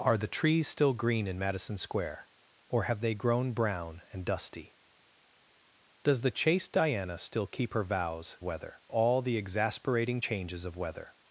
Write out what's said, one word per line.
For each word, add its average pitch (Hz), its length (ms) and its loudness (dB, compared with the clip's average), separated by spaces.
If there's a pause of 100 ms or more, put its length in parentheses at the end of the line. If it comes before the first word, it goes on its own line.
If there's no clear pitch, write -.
Are 117 160 4
the 104 80 0
trees 156 420 2
still 143 260 4
green 113 340 0
in 92 100 -2
Madison 98 400 -2
Square, 87 500 -4 (420)
or 113 140 2
have 107 180 0
they 113 120 2
grown 120 380 2
brown 90 500 -2 (100)
and 92 140 -6
dusty? 87 500 -4 (1300)
Does 135 200 2
the 127 100 2
chaste 175 400 0
Diana 101 480 0
still - 260 -2
keep - 280 -4
her 110 100 2
vows 85 580 -2
weather 82 440 -8
all 120 340 4
the 123 160 0
exasperating 110 840 0
changes 90 440 -4
of 87 120 -6
weather? 82 400 -6 (160)